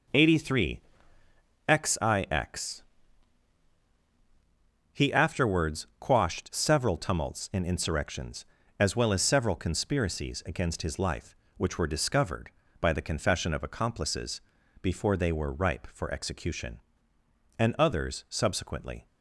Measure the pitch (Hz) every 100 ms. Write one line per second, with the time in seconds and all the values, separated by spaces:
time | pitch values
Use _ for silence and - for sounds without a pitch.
0 | _ 156 156 160 - 131 76 58 _ _
1 | - - - _ _ _ - 151 - -
2 | 110 104 85 76 57 - - - - _
3 | _ _ _ _ _ _ _ _ _ _
4 | _ _ _ _ _ _ _ _ _ -
5 | 143 127 156 - 123 92 80 78 - _
6 | - 123 87 - - - - 151 123 82
7 | - 90 65 - - 98 87 90 - 78
8 | 71 - 60 - - _ _ - 101 117
9 | 113 92 - 139 117 82 - 82 - 143
10 | 104 - 65 - - 80 85 - 80 73
11 | 95 60 - - _ - 95 - 80 76
12 | - 143 101 57 - _ _ _ 85 80
13 | - 80 - 87 92 73 78 - 117 -
14 | 78 64 60 - _ _ _ - 95 85
15 | 107 95 85 80 73 69 92 69 - -
16 | - 69 - 71 87 - 62 57 _ _
17 | _ _ _ _ _ - 113 - 160 82
18 | 65 - - - 110 82 - 67 64 58
19 | _ _